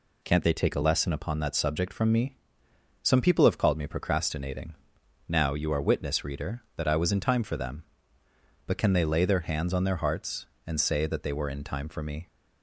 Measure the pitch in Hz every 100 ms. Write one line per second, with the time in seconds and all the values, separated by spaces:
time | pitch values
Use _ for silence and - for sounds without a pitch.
0 | _ _ - 90 85 78 85 78 76 78
1 | - 78 - 78 76 - 76 76 92 -
2 | 113 113 131 _ _ _ _ _ _ _
3 | - 131 175 170 135 - 80 76 73 80
4 | - 76 - 71 67 65 73 - _ _
5 | _ _ - 82 71 73 76 73 76 120
6 | 73 - 73 69 78 120 _ - 80 78
7 | 85 101 - 123 107 71 64 73 - _
8 | _ _ _ _ _ _ - 92 104 95
9 | 80 80 90 92 82 78 87 90 95 90
10 | 76 82 - - - _ - 78 - 76
11 | 78 78 76 73 73 71 73 71 73 -
12 | 76 76 87 _ _ _